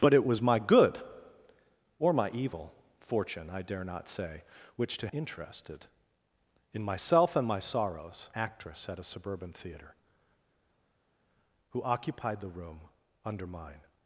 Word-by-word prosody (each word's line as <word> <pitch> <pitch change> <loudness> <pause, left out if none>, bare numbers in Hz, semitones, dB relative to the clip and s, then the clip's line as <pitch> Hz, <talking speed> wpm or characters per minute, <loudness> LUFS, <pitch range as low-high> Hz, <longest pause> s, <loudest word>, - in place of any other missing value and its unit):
"But 145 -1 +9
it - - +7
was 115 -3 +2
my 120 -2 +5
good, 105 - +8 1.0
or - - +5
my - - +2
evil, 115 - -5 0.3
fortune 80 -2 -3
I 95 +1 -7
dare 95 0 -6
not 90 -2 -8
say 85 -7 -7 0.3
which 120 0 -2
to - - -6
interested 150 -1 -9 0.9
in 110 - -6
myself 165 - +4
and 125 - +3
my 105 -3 -1
sorrows 95 - -4
actress 110 0 -6
at - - -8
a - - -11
suburban 95 -3 -8
theatre, - - -15 1.7
who 125 0 -4
occupied 120 -4 -3
the 95 - -9
room 85 -3 -14 0.4
under 105 -4 -7
mine. 80 -4 -14
105 Hz, 135 wpm, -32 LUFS, 90-120 Hz, 1.7 s, But